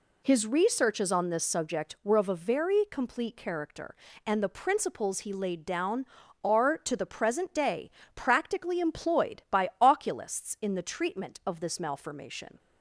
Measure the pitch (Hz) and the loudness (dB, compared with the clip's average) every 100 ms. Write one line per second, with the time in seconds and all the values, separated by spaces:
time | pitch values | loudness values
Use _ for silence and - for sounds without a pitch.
0 | _ _ - 262 214 285 370 - 240 - | _ _ 2 4 4 4 4 4 0 2
1 | 185 185 180 165 - 175 156 160 156 - | 0 2 0 -2 -2 -2 -2 -4 -6 -8
2 | 202 214 196 175 175 262 339 403 403 - | 2 2 2 -2 0 0 2 2 2 -2
3 | 240 - 233 - - 165 147 - - - | -4 -4 -6 -6 -6 -6 -6 -12 -14 -16
4 | - - - 214 196 - - 415 - - | -20 -10 -2 0 0 -2 -2 0 -2 -2
5 | 202 190 208 196 190 170 156 175 190 240 | -4 -4 -6 -4 -4 -4 -4 -2 -2 -4
6 | 262 - - _ 202 220 262 320 - 226 | -6 -16 -20 _ 2 4 4 0 -4 -4
7 | 185 - 226 254 359 311 269 165 - - | -4 0 0 0 -2 0 0 -2 -8 -20
8 | - - - 247 - 381 349 359 330 - | -20 -6 2 2 2 -4 -2 0 0 0
9 | 330 320 - - _ 196 185 _ 254 294 | 0 2 2 -4 _ 0 0 _ 6 6
10 | 226 127 - - - - 208 190 175 - | 0 -6 -6 -8 -8 -6 -4 -4 -6 -4
11 | 339 - 165 - - 165 165 - 160 139 | -6 -4 -12 -8 -8 -4 -6 -4 -4 -4
12 | 160 143 - - - - _ _ | -8 -12 -12 -12 -14 -20 _ _